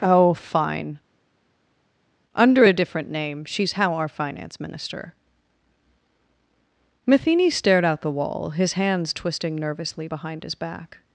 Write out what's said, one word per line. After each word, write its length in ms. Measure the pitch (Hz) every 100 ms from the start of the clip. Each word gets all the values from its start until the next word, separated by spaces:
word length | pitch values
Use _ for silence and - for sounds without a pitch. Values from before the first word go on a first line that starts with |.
"Oh, 320 | 185 180 180
fine. 640 | 170 - 165 151 151 151 147 _ _ _ _ _ _ _ _ _ _ _ _ _
Under 320 | - 240 262
a 100 | 214
different 380 | 180 175 165 143
name, 340 | 156 151 147
she's 280 | 151 - 190
how 220 | - 190
our 140 | 160 156
finance 520 | - 143 - - -
minister." 540 | - - - - 170 _ _ _ _ _ _ _ _ _ _ _ _ _ _ _ _ _ _ _ -
Matheny 440 | 269 - 339 359
stared 340 | - 202 185
out 180 | 175 156
the 80 | 156
wall, 400 | 143 143 - 165
his 240 | 156 180
hands 380 | 185 196 185 160
twisting 440 | - 175 156 165 156
nervously 500 | 151 151 170 -
behind 400 | 160 151 160 160
his 120 | - -
back. 420 | 165 170 170 - _